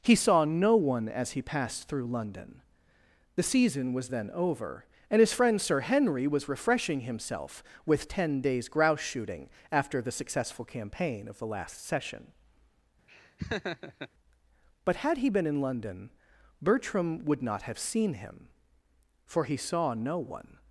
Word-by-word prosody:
He 235 - +9
saw 165 -6 +6
no 180 +9 +5
one 130 - +2
as 125 +2 -4
he 135 - -4
passed 135 -5 -4
through 135 -5 -4
London. 110 -6 -7 0.7
The 180 - +2
season 180 - +3
was 130 0 -3
then 115 -6 -5
over, 175 -2 -3 0.2
and 215 - +5
his 225 0 +8
friend 235 -5 +4
Sir 140 - +2
Henry 230 - +3
was 145 -1 -1
refreshing 175 - +1
himself 115 -2 -7 0.2
with 150 -2 +2
ten 155 -9 -1
days' 125 -3 0
grouse 155 +1 +4
shooting 115 -5 -6 0.2
after - - +1
the - - -5
successful - - -4
campaign 110 - -6
of 100 0 -15
the 115 - -7
last 105 -2 -8
session. - - -5 2.5
But 180 - +2
had 300 +2 +1
he 270 +2 +2
been 200 -5 +2
in 145 -2 0
London, 110 -6 -5 0.5
Bertram 185 - +1
would 150 -3 +1
not 105 -5 -3
have - - -8
seen 220 -6 0
him, - - -15 0.8
for 165 - 0
he 145 -2 -3
saw 165 -4 -1
no 130 +10 -3
one. 155 - -10
145 Hz, 150 wpm, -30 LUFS, 125-180 Hz, 2.5 s, He